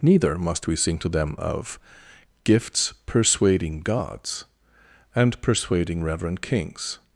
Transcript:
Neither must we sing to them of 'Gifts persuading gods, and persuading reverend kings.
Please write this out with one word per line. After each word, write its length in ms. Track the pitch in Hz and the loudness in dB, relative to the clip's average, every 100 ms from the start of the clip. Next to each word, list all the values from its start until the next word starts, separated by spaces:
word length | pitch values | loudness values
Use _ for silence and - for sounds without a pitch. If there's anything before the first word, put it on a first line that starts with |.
Neither 360 | 147 190 90 85 | 6 6 4 0
must 300 | 85 80 - | -2 -2 -2
we 80 | |
sing 220 | 80 - 82 | 0 0 -2
to 100 | 87 | -2
them 260 | 80 78 - | 0 -2 -4
of 420 | 82 76 - - - - - - _ _ | -4 -6 -8 -16 -20 -20 -20 -20 _ _
'Gifts 500 | - 110 - - - - | 4 4 4 -4 -4 -6
persuading 760 | - 117 110 - 98 92 85 78 | -2 0 2 4 4 2 0 -6
gods, 640 | 92 117 92 - - - - _ _ _ _ - _ | -4 -4 -6 -10 -10 -12 -14 _ _ _ _ -20 _
and 260 | 120 123 117 | 2 2 2
persuading 580 | - 110 - 90 85 85 | 0 0 0 0 0 -2
reverend 400 | 80 80 85 92 | -2 -2 -4 -6
kings. 560 | - 120 78 - - - _ | -2 -2 -4 -10 -12 -12 _